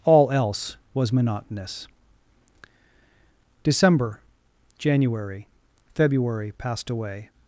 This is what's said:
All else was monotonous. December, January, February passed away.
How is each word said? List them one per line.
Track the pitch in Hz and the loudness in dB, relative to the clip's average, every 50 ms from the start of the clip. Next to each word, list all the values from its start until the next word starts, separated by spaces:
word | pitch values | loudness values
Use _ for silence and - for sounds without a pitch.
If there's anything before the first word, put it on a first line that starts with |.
| _ | _
All | 165 160 151 143 120 | 6 6 6 6 4
else | 139 139 123 104 101 - - - - _ _ _ _ | 2 0 0 0 -4 -6 -10 -12 -14 _ _ _ _
was | 135 131 110 120 | -2 -2 0 0
monotonous. | 127 120 117 107 104 - _ 107 101 95 - - - - - _ _ _ _ _ _ _ _ _ _ _ _ _ _ - _ _ _ _ _ _ _ _ _ _ _ _ _ _ _ _ _ _ _ _ | 0 0 0 -2 -6 -8 _ -12 -10 -10 -12 -14 -14 -16 -20 _ _ _ _ _ _ _ _ _ _ _ _ _ _ -20 _ _ _ _ _ _ _ _ _ _ _ _ _ _ _ _ _ _ _ _
December, | 151 143 - - 185 175 139 123 113 107 - _ _ _ _ _ _ _ _ _ _ _ _ | 0 2 4 4 4 4 4 0 -4 -6 -12 _ _ _ _ _ _ _ _ _ _ _ _
January, | - 151 143 139 135 123 113 110 104 98 95 98 104 _ _ _ _ _ _ _ _ _ _ | -2 0 2 2 2 0 -2 -4 -8 -10 -12 -14 -16 _ _ _ _ _ _ _ _ _ _
February | - 156 143 139 131 123 120 113 110 104 107 - | 0 2 2 2 0 0 -2 -4 -4 -6 -8 -10
passed | - - 127 117 - - - | -8 -8 -6 -6 -6 -6 -8
away. | 123 113 110 101 98 101 110 _ _ _ _ | -6 -6 -6 -8 -10 -12 -16 _ _ _ _